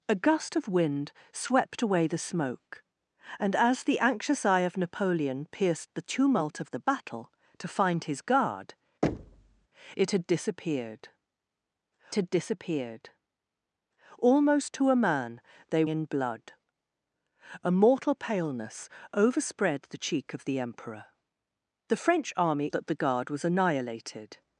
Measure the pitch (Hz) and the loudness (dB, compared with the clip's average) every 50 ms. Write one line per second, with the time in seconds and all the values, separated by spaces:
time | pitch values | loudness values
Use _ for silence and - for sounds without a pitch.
0 | _ - 220 180 - 302 311 311 - - - 330 - 226 180 180 170 147 143 143 | _ 0 -2 2 4 4 4 2 0 -4 -4 -4 -2 2 2 2 2 2 2 -2
1 | 143 - _ - - _ - - - - 247 262 - _ - - 247 202 196 170 | -4 -6 _ -20 -20 _ -12 -10 -2 2 2 2 2 _ -4 -2 0 2 4 2
2 | 165 151 175 160 - - - 170 147 127 117 - _ _ - - _ _ _ _ | 2 2 0 -4 -4 -2 -2 -2 -2 -2 -4 -8 _ _ -20 -20 _ _ _ _
3 | _ _ _ _ - - - - 208 202 185 - 233 240 262 - - - 262 - | _ _ _ _ -18 -16 -6 -4 -2 0 2 2 4 2 2 2 0 0 0 2
4 | 226 247 247 220 - - 294 - - 214 185 185 180 180 - 190 175 170 - - | 2 0 0 0 -2 -2 -2 0 4 4 4 4 2 0 0 -2 -4 -4 -2 -2
5 | 202 185 180 165 147 139 131 135 151 - - - 196 180 160 - - _ _ 165 | 0 0 2 0 0 -2 -2 -4 -8 -10 -4 0 0 0 0 -2 -6 _ _ -10
6 | - - - - 269 285 254 185 156 151 - - 160 - - 120 _ - 277 - | -8 -6 0 2 2 4 4 2 0 -2 -4 -8 -10 -8 -8 -4 _ -2 -2 -2
7 | _ - - 113 117 _ _ _ _ _ _ _ - 175 - - 196 180 170 165 | _ -12 -12 -12 -12 _ _ _ _ _ _ _ -12 -6 0 2 2 2 2 0
8 | - - 147 - - - 247 277 247 131 104 95 98 - - _ _ _ _ _ | -2 -4 -6 -6 -2 0 2 2 2 0 -4 -8 -12 -18 -20 _ _ _ _ _
9 | - - - - - - - - _ _ _ _ _ _ _ - - - - - | -2 -2 -2 -4 -14 -20 -20 -20 _ _ _ _ _ _ _ -20 -20 -12 -2 -2
10 | 196 185 - 190 170 - 175 156 - 226 185 - - 175 151 131 117 113 110 - | 0 0 0 -4 0 0 -2 0 0 -6 -6 -6 -4 -4 -2 -2 -4 -8 -12 -16
11 | - - _ _ _ _ _ _ _ _ _ _ _ _ _ _ _ _ _ _ | -20 -20 _ _ _ _ _ _ _ _ _ _ _ _ _ _ _ _ _ _
12 | _ - - 208 185 - - 175 - - 220 - - - 165 143 123 117 113 110 | _ -4 -4 -4 -2 0 -2 -2 0 -2 -8 -6 -4 -4 -4 -4 -4 -6 -10 -14
13 | - - _ _ _ _ _ _ _ _ _ _ _ _ _ _ _ _ _ _ | -18 -20 _ _ _ _ _ _ _ _ _ _ _ _ _ _ _ _ _ _
14 | _ - - - - 247 262 294 294 294 294 294 - - - - 277 269 262 247 | _ -20 -6 2 4 6 6 6 6 4 4 2 0 -4 -2 0 2 4 4 4
15 | 226 185 156 135 123 117 117 120 _ - - - - _ - 160 160 156 156 156 | 4 2 2 0 -2 -6 -10 -14 _ -20 -20 -20 -8 _ 0 0 2 2 0 -2
16 | 156 - - 139 131 123 113 113 _ - - _ _ _ _ _ _ _ _ _ | -2 -2 -2 -2 -2 -2 -4 -8 _ -20 -20 _ _ _ _ _ _ _ _ _
17 | _ _ _ _ _ _ _ _ - - - - - 175 180 185 208 233 269 254 | _ _ _ _ _ _ _ _ -20 -20 -20 -6 -2 0 4 6 6 6 6 4
18 | - 294 277 _ - - 226 185 165 156 131 120 110 107 - - - - - - | 0 -2 -2 _ -4 -4 -2 -2 -2 -2 -4 -6 -8 -10 -12 -16 -18 -18 -20 -20
19 | - - - 208 202 247 254 - - - - - 208 180 143 135 - _ - - | -20 -6 2 2 2 4 2 0 -4 -4 -4 0 0 0 0 -2 -6 _ -14 -10
20 | - - 180 139 - - - - - - 135 135 123 120 113 - - 120 110 104 | -6 -4 -4 -4 -4 -6 -12 -8 -4 -4 -4 -2 -4 -6 -8 -12 -14 -14 -14 -14
21 | 95 _ _ _ _ _ _ _ _ _ _ _ _ _ _ _ _ _ 226 - | -16 _ _ _ _ _ _ _ _ _ _ _ _ _ _ _ _ _ -4 0
22 | - - 349 349 240 - - - 175 165 151 143 143 151 - - - - 165 - | 2 2 2 2 0 -2 -2 0 2 2 2 0 -2 -2 -2 -4 -4 -4 -4 0
23 | 160 139 127 123 127 - 147 143 - 170 175 190 185 180 151 135 123 120 117 113 | 0 0 0 0 -2 -4 -6 -2 0 0 2 4 4 2 2 0 -2 -4 -8 -10
24 | - - - 110 107 104 - _ _ _ _ | -12 -14 -14 -14 -16 -16 -20 _ _ _ _